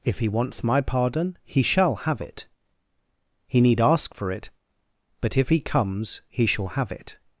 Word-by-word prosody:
If - - -2
he 115 - 0
wants 115 +4 -2
my 120 +4 +3
pardon 135 +8 -2
he 135 - 0
shall 185 +7 +4
have 155 -6 -3
it. - - -12 1.0
He 125 - +3
need 120 -1 +5
ask 150 +7 +3
for 95 -2 -5
it, 95 - -9 0.7
but - - -3
if 135 -1 +2
he 165 - +4
comes 110 -7 -1
he 120 - 0
shall 100 -2 +1
have - - -3
it." - - -12
125 Hz, 180 wpm, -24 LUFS, 110-145 Hz, 1.0 s, need